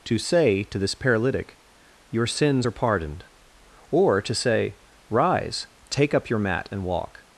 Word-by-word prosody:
to 115 Hz, -, 0 dB
say 110 Hz, -, +3 dB
to 100 Hz, -1 st, -7 dB
this 100 Hz, 0 st, -1 dB
paralytic, 125 Hz, 0 st, 0 dB, 0.5 s
'Your 115 Hz, +1 st, -1 dB
sins 135 Hz, -1 st, +2 dB
are 120 Hz, -, +1 dB
pardoned,' 100 Hz, -, -2 dB, 0.7 s
or -, -, +4 dB
to -, -, -4 dB
say, -, -, 0 dB, 0.3 s
'Rise, -, -, +1 dB, 0.2 s
take 145 Hz, +2 st, +2 dB
up 140 Hz, -, 0 dB
your 120 Hz, -2 st, 0 dB
mat, 95 Hz, -4 st, -2 dB
and 100 Hz, -2 st, -6 dB
walk?' 90 Hz, -2 st, -6 dB
115 Hz, 155 wpm, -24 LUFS, 100-130 Hz, 0.7 s, or